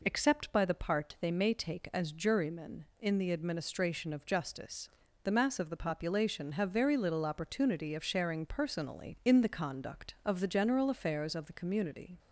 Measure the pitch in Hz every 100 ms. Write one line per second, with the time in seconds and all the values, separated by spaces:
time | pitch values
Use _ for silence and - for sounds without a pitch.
0 | 190 - 294 294 - 214 185 175 - 151
1 | 151 - 170 175 208 226 - 170 - 180
2 | 160 156 202 220 156 165 156 - 151 _
3 | 214 202 180 170 170 170 - - 180 160
4 | 160 147 - 190 - - 98 - - _
5 | _ _ - 220 269 254 156 165 - 160
6 | 165 202 214 - 143 147 196 208 269 285
7 | 185 160 156 151 165 - 269 165 156 151
8 | - 190 175 160 160 - 294 - 135 80
9 | - - 240 254 226 - 147 135 127 143
10 | - - - 180 185 196 214 262 269 254
11 | 170 151 156 165 151 - 175 208 170 -
12 | - 180 -